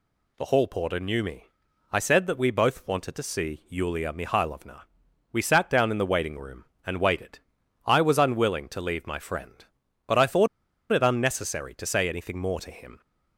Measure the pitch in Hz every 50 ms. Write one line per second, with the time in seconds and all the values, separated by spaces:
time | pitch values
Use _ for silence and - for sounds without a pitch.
0 | _ _ _ _ _ _ _ _ - - 135 139 123 - - 95 85 82 90 87
1 | 92 95 110 117 110 87 71 - - _ _ _ _ _ _ _ _ _ - 101
2 | - - 143 185 185 180 160 127 127 127 107 104 107 127 - - _ - 95 92
3 | - - - - - - - 98 85 80 76 76 _ _ 87 90 90 87 85 82
4 | 80 78 76 85 87 - - 107 87 78 69 69 - - - - - _ _ _
5 | _ _ _ _ _ _ - 117 110 - 151 165 185 - 139 127 117 110 107 104
6 | 98 92 92 87 80 78 76 69 67 67 64 65 - _ _ _ _ 95 92 90
7 | 92 95 90 - - - - - _ _ _ _ _ _ _ _ _ - 123 147
8 | 165 156 143 143 147 135 120 110 117 107 90 78 69 71 - 95 87 90 85 82
9 | - 85 73 71 - - 90 78 - - _ _ - _ _ _ _ _ _ _
10 | _ - 113 120 135 127 - 175 208 233 _ _ _ _ _ _ _ _ 226 151
11 | 123 123 123 120 120 131 - - 101 - - 80 67 64 - - - - - 104
12 | 92 87 82 87 - - 92 92 90 95 90 85 - - - - - 62 58 _
13 | _ _ _ _ _ _ _